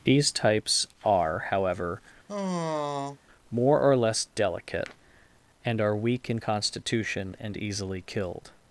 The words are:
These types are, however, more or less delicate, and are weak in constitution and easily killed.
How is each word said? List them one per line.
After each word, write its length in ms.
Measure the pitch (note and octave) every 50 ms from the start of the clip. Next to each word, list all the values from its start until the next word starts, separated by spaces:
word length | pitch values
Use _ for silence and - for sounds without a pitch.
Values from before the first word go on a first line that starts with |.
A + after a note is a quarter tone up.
| -
These 280 | - C3 C#3+ C#3+ -
types 560 | - - - A2 G#2+ G#2+ - - - - - - - _ -
are, 420 | A2 G2+ F2+ E2+ D#2 E2 F#2+ - -
however, 500 | G2+ G2 G2 F#2 F2+ F#2+ F2+ E2+ F2+ - _ - - - _ - G3+ G3+ G3 F#3 F3+ F3 E3 D#3+ D#3 D3+ D3 C#3+ C#3+ C#3 C#3 C#3 C#3 _ _ _ - _ _ _
more 300 | A2+ A#2 B2 C3+ D3+ -
or 160 | - C#3 C#3
less 320 | B2+ A#2 A2 A2 - - _ _
delicate, 540 | - G2+ F#2 E2+ - - - - F2+ - - - _ _ - - - - _ _ _ _ _ _ _ _
and 160 | B2 A#2 G#2+
are 160 | G#2+ G#2+ G#2+
weak 340 | G#2 A2 A#2 B2 B2 - -
in 100 | A#2
constitution 1000 | A2+ - - G#2+ G#2 - - - A2+ - - A#2+ A2+ G#2 - - - G2 F#2+ F#2 -
and 160 | A2+ G#2+ G2
easily 480 | - G#2+ G#2 G2+ G2+ G2 F#2+ F#2+ F#2 F2+
killed. 460 | - - A2+ G2 F2 F2+ - - - - _ _ _